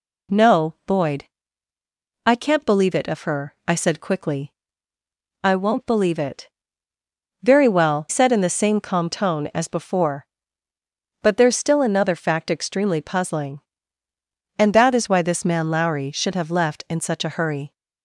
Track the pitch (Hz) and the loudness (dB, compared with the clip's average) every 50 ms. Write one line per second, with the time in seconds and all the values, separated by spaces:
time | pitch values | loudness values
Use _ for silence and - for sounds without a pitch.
0 | _ _ _ _ _ _ 196 208 220 233 208 165 156 165 - _ _ - 196 190 | _ _ _ _ _ _ 2 4 6 6 6 4 2 -2 -6 _ _ -2 0 0
1 | 170 151 143 139 - _ _ _ _ _ _ _ _ _ _ _ _ _ _ _ | 0 0 -2 -6 -8 _ _ _ _ _ _ _ _ _ _ _ _ _ _ _
2 | _ _ _ _ _ 233 240 233 - 285 302 302 _ - 208 196 190 185 160 156 | _ _ _ _ _ 0 0 0 0 0 0 0 _ 2 2 4 2 2 0 -2
3 | - - 160 - - 175 151 143 143 147 _ _ _ - 170 165 - 185 156 - | -4 -4 -8 -6 -4 -6 -4 -4 -6 -10 _ _ _ 0 0 2 0 -2 -2 -2
4 | - - 190 - - 165 147 139 143 - _ _ _ _ _ _ _ _ _ _ | -4 -6 -6 -4 -2 -6 -4 -4 -6 -10 _ _ _ _ _ _ _ _ _ _
5 | _ _ _ _ _ _ _ _ - 196 190 185 190 208 233 262 _ - 233 214 | _ _ _ _ _ _ _ _ 0 0 0 0 0 -2 -2 -4 _ -2 0 0
6 | 196 175 165 165 147 135 - - - _ _ _ _ _ _ _ _ _ _ _ | 2 0 0 -2 -4 -6 -8 -12 -20 _ _ _ _ _ _ _ _ _ _ _
7 | _ _ _ _ _ _ _ _ - 226 269 294 285 240 190 175 165 156 147 147 | _ _ _ _ _ _ _ _ 2 4 6 6 6 4 4 4 2 2 0 -2
8 | 151 - - - 254 254 254 208 185 175 - - 214 208 214 208 - - 196 175 | -4 -4 0 2 2 4 4 2 0 0 0 0 0 0 0 0 -2 -2 -2 -2
9 | 170 170 - - 208 190 160 151 147 - - 165 165 - - 165 - - - 185 | -2 -4 -4 -2 -2 -2 -2 -2 -6 -6 -6 -6 -6 -4 -6 -8 -6 -4 -2 0
10 | 175 151 139 147 _ _ _ _ _ _ _ _ _ _ _ _ _ _ _ _ | 0 0 -2 -6 _ _ _ _ _ _ _ _ _ _ _ _ _ _ _ _
11 | _ _ _ _ - 214 202 - 247 247 247 - - - 294 294 269 226 196 196 | _ _ _ _ 0 0 4 4 4 4 4 0 0 0 2 2 2 2 2 2
12 | 202 196 170 - - 180 160 165 _ - 170 - - - - 190 208 202 170 156 | 2 0 -2 -2 -2 -2 -2 -2 _ -4 -6 -4 -6 -8 -4 -2 -2 0 -2 -4
13 | - - - 185 185 - - 156 143 139 135 143 _ _ _ _ _ _ _ _ | -4 -4 -4 -4 -2 -2 -4 -6 -6 -6 -10 -16 _ _ _ _ _ _ _ _
14 | _ _ _ _ _ _ _ _ _ _ _ - 214 214 185 220 240 262 247 240 | _ _ _ _ _ _ _ _ _ _ _ 0 0 4 4 4 4 4 2 0
15 | 220 - 196 180 165 175 170 - - 175 170 165 160 160 160 160 165 170 156 143 | 0 2 0 0 2 0 -2 -2 -2 -2 -2 0 -2 -2 0 0 0 -2 -2 -4
16 | 135 139 147 - - 202 180 185 165 151 170 180 170 151 151 _ - _ 165 165 | -6 -6 -6 -4 -4 -4 -4 -4 -4 -2 -2 -2 -2 -2 -4 _ -10 _ -6 -6
17 | - - 165 - - 160 - - 165 156 151 139 143 143 _ _ _ _ _ _ | -4 -4 -6 -4 -6 -8 -4 -4 -4 -4 -4 -6 -8 -10 _ _ _ _ _ _